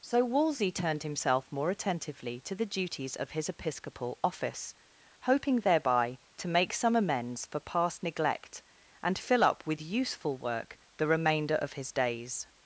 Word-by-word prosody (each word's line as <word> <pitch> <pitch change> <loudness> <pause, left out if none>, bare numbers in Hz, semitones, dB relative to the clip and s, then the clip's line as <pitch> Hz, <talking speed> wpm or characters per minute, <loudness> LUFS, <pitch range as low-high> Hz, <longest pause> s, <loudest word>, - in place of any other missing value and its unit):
So 240 +1 +3
Wolsey 270 -5 +2
turned 160 -4 -1
himself 140 -4 +1
more 145 +3 -1
attentively 165 - -3
to 195 - -6
the 230 - -1
duties 180 - -3
of - - -5
his 155 0 -2
episcopal 140 -7 -6
office, 180 - -2 0.5
hoping 260 0 +3
thereby 130 - +4 0.2
to - - -6
make 175 +1 +3
some 235 -1 +3
amends 125 - +1
for 150 - -5
past 170 +3 -1
neglect, 160 -3 -2 0.4
and 180 +2 +1
fill 250 -1 +4
up - - +4
with 155 0 -1
useful 165 - -2
work 120 -2 -5 0.2
the 155 - +2
remainder 155 -1 +3
of 145 -2 -2
his 135 -2 -6
days. 120 -2 -1
155 Hz, 155 wpm, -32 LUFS, 135-190 Hz, 0.5 s, thereby